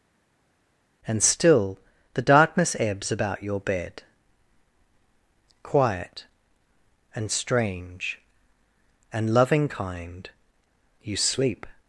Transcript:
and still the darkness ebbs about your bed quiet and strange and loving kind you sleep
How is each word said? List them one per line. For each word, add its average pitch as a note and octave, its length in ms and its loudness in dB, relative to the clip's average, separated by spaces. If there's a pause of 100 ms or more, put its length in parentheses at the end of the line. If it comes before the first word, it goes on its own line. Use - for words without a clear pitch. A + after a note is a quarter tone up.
(1040)
and A2 160 0
still G#2+ 560 4 (360)
the C3 80 -2
darkness D#3 560 4
ebbs G#2 320 -4
about G#2 320 -4
your G2+ 180 -4
bed F2+ 420 -6 (1600)
quiet A2+ 640 -2 (920)
and G#2+ 160 -6
strange F#2 880 -4 (920)
and A2 200 -2
loving C#3 360 4
kind F2+ 640 -10 (760)
you G#2 140 -8
sleep - 500 -2 (220)